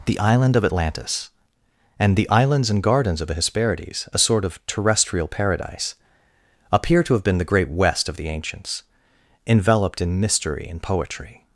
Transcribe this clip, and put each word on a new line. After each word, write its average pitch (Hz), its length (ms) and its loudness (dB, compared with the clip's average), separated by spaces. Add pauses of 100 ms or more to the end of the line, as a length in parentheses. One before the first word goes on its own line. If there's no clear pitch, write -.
The - 100 -2
island 123 380 4
of 107 100 4
Atlantis, - 640 -4 (680)
and 98 180 4
the 104 100 2
islands 131 440 2
and 104 100 2
gardens 107 400 0
of 78 60 -4
the 80 80 -4
Hesperides, - 760 -4
a - 60 -4
sort 110 260 2
of 90 220 -6
terrestrial 101 600 0
paradise, - 680 -4 (800)
appear 170 320 2
to 135 100 0
have 107 100 0
been 92 140 2
the 87 80 0
Great 92 240 2
West 82 400 0
of 76 80 -10
the 80 100 -8
ancients, 78 540 -8 (640)
enveloped 107 560 2
in 90 180 0
mystery - 480 -2
and 85 140 -12
poetry. - 600 -6 (120)